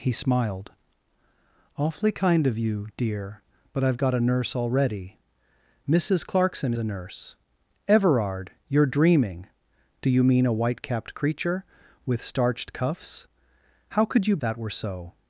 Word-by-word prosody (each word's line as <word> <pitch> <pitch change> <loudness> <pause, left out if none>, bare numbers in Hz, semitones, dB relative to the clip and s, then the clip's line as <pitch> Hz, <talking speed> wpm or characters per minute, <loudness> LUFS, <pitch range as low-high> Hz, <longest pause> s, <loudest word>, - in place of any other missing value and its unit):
He 130 - 0
smiled. 115 -6 0 1.1
"Awfully 160 +9 0
kind 170 -7 +2
of 120 -4 0
you, 110 -2 -3
dear, 105 -3 -4 0.3
but 135 - -2
I've 130 0 +1
got 130 -2 +2
a 120 -1 +1
nurse 125 0 0
already. 120 -6 -1 0.7
Missus 170 +2 +3
Clarkson 185 -6 +1
a 115 - -3
nurse."" 100 -4 -7 0.5
Everard! 115 - +3 0.2
you're 145 +1 +5
dreaming! 135 - +3 0.5
Do 135 - +1
you 125 0 +4
mean 125 0 +5
a 120 - +2
white 115 +2 -1
capped 115 -3 -5
creature, 175 +6 -2 0.4
with 125 -2 -2
starched 125 -2 -1
cuffs? - - -5 0.6
How 215 +1 +3
could 215 -2 +1
you 205 - +4
that 115 -3 -2
were 110 -2 -6
so 90 -5 -5
125 Hz, 140 wpm, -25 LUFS, 110-150 Hz, 1.1 s, you're